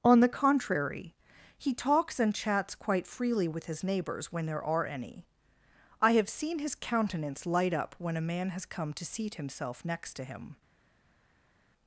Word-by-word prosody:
"On 240 0 +11
the 245 +1 +9
contrary. 275 +1 +2 0.4
He 275 -4 -2
talks 295 +5 +3
and 220 -3 +4
chats 200 -2 0
quite 195 -4 0
freely 235 -7 0
with 165 0 -6
his 160 0 -6
neighbors 190 -2 -2
when 165 -2 -3
there 155 -1 -4
are 160 +1 +1
any. 135 -4 -9 0.7
I 225 +1 +8
have 220 -3 +5
seen 315 +7 -3
his 300 -2 -2
countenance 185 -12 -2
light 180 +1 +2
up 155 - -2
when 170 -2 -3
a - - -1
man 175 +3 -2
has 185 0 -6
come 160 -4 -5
to 170 - -7
seat 215 +4 -5
himself 135 -3 -7
next 170 0 -5
to 135 - -7
him." 130 -1 -12
185 Hz, 170 wpm, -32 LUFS, 160-230 Hz, 0.7 s, On